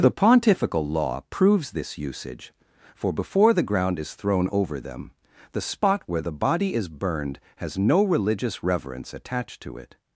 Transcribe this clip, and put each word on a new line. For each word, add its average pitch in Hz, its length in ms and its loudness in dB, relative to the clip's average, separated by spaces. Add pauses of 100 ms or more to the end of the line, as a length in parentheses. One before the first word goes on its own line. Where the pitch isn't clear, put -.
'The 135 80 6
pontifical 196 760 4
law 73 420 -2
proves 190 440 2
this 76 220 -6
usage, 67 600 -10 (400)
for 95 180 -2
before 202 400 2
the 175 80 2
ground 92 380 0
is 78 160 -8
thrown 92 360 0
over 76 280 -2
them, 65 320 -10 (400)
the 104 100 -4
spot 196 460 0
where 82 160 -2
the 82 80 -4
body 151 420 0
is 107 140 -2
burned 76 520 -4 (180)
has 82 200 -6
no 131 260 4
religious 113 600 0
reverence 67 500 -2
attached - 480 -8
to 60 160 -10
it. 60 180 -16 (200)